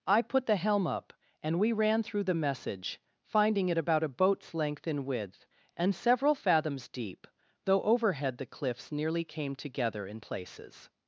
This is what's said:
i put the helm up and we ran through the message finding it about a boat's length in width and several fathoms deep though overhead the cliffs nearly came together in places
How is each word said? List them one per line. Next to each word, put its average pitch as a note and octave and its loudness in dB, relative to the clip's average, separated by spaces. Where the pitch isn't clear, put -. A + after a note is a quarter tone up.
i G#3+ 6
put B3+ 0
the G#3+ 4
helm G3 2
up A2+ -4
and E3 0
we A3 2
ran G#3+ 0
through G#3 -4
the F3+ 0
message C3+ -2
finding G#3 2
it E3+ 2
about D#3+ 2
a D3+ -2
boat's F#3+ 0
length D3+ -2
in D3 -2
width A2+ -4
and F#3 0
several B3+ 2
fathoms D#3 0
deep G#2+ -8
though G3 4
overhead E3+ 0
the C3 -6
cliffs - -6
nearly D#3+ -2
came D3 -6
together A#2 -4
in A2 -10
places - -10